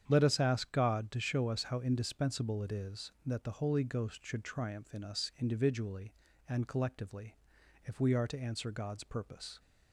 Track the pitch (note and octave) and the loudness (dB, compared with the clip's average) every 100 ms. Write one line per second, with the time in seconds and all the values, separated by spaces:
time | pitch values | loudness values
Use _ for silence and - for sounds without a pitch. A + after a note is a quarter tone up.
0 | - D3 D3 - C3 B2+ - C#3+ B2 G#2+ | 6 6 6 6 4 2 0 4 4 4
1 | A2 A#2+ - C#3 A#2 A2+ - B2 B2+ A#2+ | -2 -4 0 0 0 -2 -2 -2 2 2
2 | A#2 - C#3 - A2+ G#2+ G2+ G#2 F#2+ G#2 | 0 0 -2 0 -2 0 -2 -4 -6 -8
3 | - _ C3 A#2+ - G#2+ D3 D3 B2+ B2 | -12 _ -4 -4 -4 -2 2 2 2 0
4 | A2+ - - A#2 - - A2 G#2 - G#2 | -2 -6 -8 -6 -6 -4 -4 -6 -10 -10
5 | G2+ G#2 - - B2 A2+ C3+ A#2 G#2+ F#2+ | -6 -6 -6 -2 -2 4 2 2 -4 -6
6 | G#2 _ _ _ - B2 A#2 C3 B2+ - | -10 _ _ _ -4 -2 0 0 -2 -4
7 | G2 G2+ G#2+ _ _ _ - _ - - | -10 -10 -14 _ _ _ -20 _ -10 2
8 | C3 B2 A#2+ C#3 B2 A2+ A#2 A2 G#2 G#2 | 4 4 2 -2 -4 -4 -4 -4 -6 -6
9 | - A#2 - - - - _ _ _ | -6 -6 -6 -12 -14 -14 _ _ _